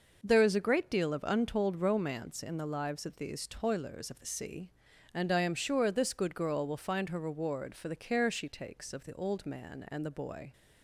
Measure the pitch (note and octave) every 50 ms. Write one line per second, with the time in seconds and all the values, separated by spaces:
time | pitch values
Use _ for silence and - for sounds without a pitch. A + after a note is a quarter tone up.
0 | _ _ - - - G3 A3+ A3 A3 G#3+ F#3 G3+ - A3 B3+ F4 F4 - - G3
1 | E3+ D3+ D3+ C#3+ - - G3+ A3+ A#3 A3 - G#3+ G3+ G3 F3+ E3 F3+ F#3+ G#3+ G#3+
2 | F3+ D3 B2+ A#2 A#2 - - - - A2 E3 D#3+ D#3 D3+ D3+ C#3+ C#3+ D3 D3 D3
3 | - D#3+ - - D3 C3 D3 D3 - - - - - A3+ A3 F3+ C#3+ - - -
4 | - - - - - - - - G#3+ - - - F#3 F3+ _ _ _ - - -
5 | - - - F3 F3+ F3 F#3 F3 F3 F3 E3+ - - - C#4 C4+ A#3+ G#3 F#3 A#3
6 | C4 - - - G3 E3+ - - E3 D#3+ D3+ D3 C#3+ C#3+ D3+ D3 - - F#3 F#3+
7 | G3 F3 E3+ F3 D#3+ D#3+ D3+ D3+ E3 D#3 C#3+ C3 C3 - - - - D#3+ E3 -
8 | - - A#3+ A#3+ A#3+ A#3 - - - C#3 - - C3+ - - - - - - C3+
9 | - - - - F#3 G3 G3+ F#3+ - D3 C3+ B2+ B2 E2 - C3 - - - D3+
10 | D3+ D#3 C#3+ - C#3 B2+ - - - C#3 - - - - - _